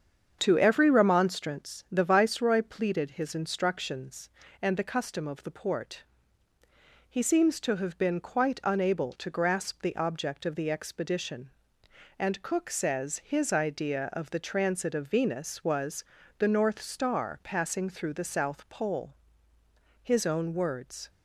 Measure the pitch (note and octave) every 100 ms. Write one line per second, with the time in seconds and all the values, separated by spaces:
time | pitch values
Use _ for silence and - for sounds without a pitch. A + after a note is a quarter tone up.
0 | _ _ _ _ - F3 G#3 A3+ D4+ B3+
1 | G3+ F3+ F#3 - D#3+ C#3+ - - _ F#3
2 | F3 F#3+ A3 - A#3 A3+ A3 - G#3+ F#3
3 | C#3+ - D#3 D#3+ D#3+ - F3+ F3+ - C3+
4 | C3+ - - _ - - G3 F#3+ G3+ B3+
5 | - - D3+ C#3 - - G3+ C#3+ - -
6 | _ _ _ _ _ _ _ _ _ _
7 | _ B3 A#3 D#4+ D#4+ - - G3 F#3 -
8 | F#3 F3 - B3 C4 B3 G3 G3 F#3 F3+
9 | B2+ - F3+ F3 E3+ F#3+ - - F3+ -
10 | E3 E3 D3 C#3 F3 D#3 D#3 D#3 - -
11 | D#3+ C3+ - B2 C3 _ _ _ _ -
12 | - - F#3+ F#3+ - E4+ E4+ - E3 C3
13 | C#3 - - D4 C#4 E3 D#3 D3+ D3 C#3
14 | C3+ - D#3 E3 - G3 F#3+ F#3 E3+ D3+
15 | C#3+ A3+ B3 B2 D#3 - E3 C#3+ C#3+ -
16 | - - - _ G#3 G#3+ G#3+ G#3 - -
17 | B3+ G3 G#2+ D#2 - F#3+ E3 - F#3 F3+
18 | D#3+ D3+ F3 E3+ C#3+ C#3+ - - G#3+ D#3
19 | C#3 - _ _ _ _ _ _ _ _
20 | - A#3+ F3+ D#3 E3 E3 F3 B2+ C3 -
21 | - _